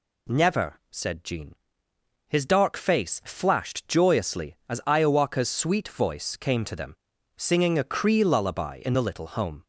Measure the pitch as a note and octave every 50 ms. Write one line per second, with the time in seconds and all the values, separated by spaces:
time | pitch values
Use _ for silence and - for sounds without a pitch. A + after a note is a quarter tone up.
0 | _ _ _ _ _ - A#2 C#3+ E3 F3+ E3 B2+ F#2 D2 - _ _ _ - -
1 | - G2 E2+ D#2+ _ - F#2 D#2+ D2 C#2+ - _ _ _ _ _ _ _ _ _
2 | _ _ _ _ _ _ - D3+ C3+ - F#3 G3 G3+ - - - - - F3 C3+
3 | F2+ - - - _ - - - - F#3+ E3+ A2 F2 - - - _ - - E3
4 | F3+ F#3 E3 A#2 - - - F2+ D#2 D2 - _ _ - A#2+ A#2 - C#3+ D3+ D#3
5 | D#3+ D3+ C#3+ D3 C#3+ C3+ - C3+ B2 - - - - D#3+ F#3+ G#3+ - - - -
6 | A#2 F2 D2+ D2+ - - - - - C#3+ B2+ A#2 G#2+ - G2+ D2+ C#2+ C2 - _
7 | _ _ _ _ _ _ _ - - - F3 F3 F3 F3 E3+ D3+ B2+ _ - -
8 | - G#3+ A3 A3 G#3+ F3+ C#3+ A2+ G2+ F#2+ F2 F#2+ D#2+ C#2+ C#2 B1+ - C3 B2+ C3
9 | A#2+ G#2 - - E2 - - A2+ G#2 F2 D2+ C#2+ -